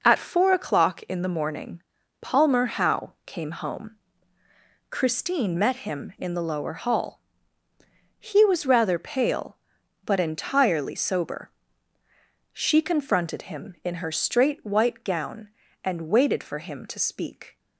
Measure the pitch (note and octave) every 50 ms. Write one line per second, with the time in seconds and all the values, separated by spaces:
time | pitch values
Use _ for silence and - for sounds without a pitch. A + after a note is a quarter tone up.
0 | - A#3 A3+ - - - - F4 F#4 F#4+ F#4+ F4+ - - A3+ F3+ D#3+ F3+ F3 -
1 | - - F#3 F3+ F3+ F#3 F3 E3 D3+ D3+ D3+ E3+ E3+ - F3 E3+ _ _ _ _
2 | _ _ _ _ - - - C4+ D#4 D4 B3+ B3 B3+ A3 - - F#3 D#3+ C#3 -
3 | - - _ _ _ - - - D#3+ D3+ E3 - D#3+ D3 - - - - - _
4 | _ _ _ _ _ _ _ _ _ _ _ _ _ _ _ _ _ _ - -
5 | - B3 - - - - F#4 E4+ A3 F#3+ E3 E3+ G3 A#3+ B3 - - - D3+ C#3+
6 | - - - - - F3+ F3 F3 E3+ E3 D#3 D3 D3 D3 D#3+ E3+ - A#3+ A#3+ F#3
7 | - - - _ _ _ _ _ _ _ _ _ _ _ _ _ _ _ _ _
8 | _ _ _ _ - - - G4+ G#4+ G4+ F#4 - - B3+ B3+ A#3 A3+ F#3+ F3+ E3
9 | - - - C4 B3 F#3 C#3 - - - - _ _ _ _ _ _ _ _ _
10 | _ - G3+ F#3+ F3 D#3+ D#3+ - - - - C#4 C4+ G#3+ E3+ D3+ C#3 - - -
11 | - - G3 F3+ E3+ - - - - _ _ _ _ _ _ _ _ _ _ _
12 | _ _ _ _ _ _ _ _ _ _ _ - - - - D#4 D4+ - F4 D4+
13 | C4+ - G#3+ F3+ E3+ D#3+ - C3 - - E3+ C#3+ - - F3 _ _ F3 F3 E3
14 | F3 D#3+ D#3+ - - - - A#3+ C4 D4+ C#4+ - _ G#3 G3 G#3 A3+ B3 A#3 -
15 | _ - F3+ E3 D3 C3+ A#2 - G#3 - _ _ _ _ _ _ - F#3+ F3+ E3
16 | E3 D#3 F#3 A#3 C#4+ C4 G3 C#3+ - - C#3+ D3 D#3 F3 C#3+ C3+ - - - -
17 | - - - - F3 D3 - _ - - _ _ _ _ _